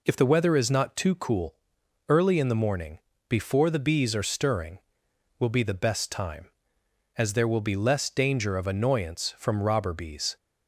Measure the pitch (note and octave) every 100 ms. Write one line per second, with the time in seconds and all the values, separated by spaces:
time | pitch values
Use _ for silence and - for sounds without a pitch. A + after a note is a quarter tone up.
0 | - - C3 D#3+ E3+ D3+ A#2 C3+ C3 -
1 | F#3+ F3+ - G#2 E2 _ _ _ _ _
2 | - D#3 F#3+ F3+ C3 A2+ A2 F#2 D#2 F2
3 | _ _ _ A2+ - C3+ E3 D#3+ C3 D#3
4 | B2 G#2+ - - C#3+ G#2 D#2+ F#2+ _ _
5 | _ _ _ _ A#2+ B2 G#2+ F#2+ A2+ G#2
6 | - - F2+ D2+ - _ _ _ _ _
7 | _ - A2 G#2+ A#2 A2+ G#2 G2 A2+ C#3
8 | - - C3+ C3+ G#2 F#2+ F#2 G2 B2 C3
9 | E2 E2+ - - - G#2 G2+ A2 F#2+ E2
10 | D#2+ D2 - - _ _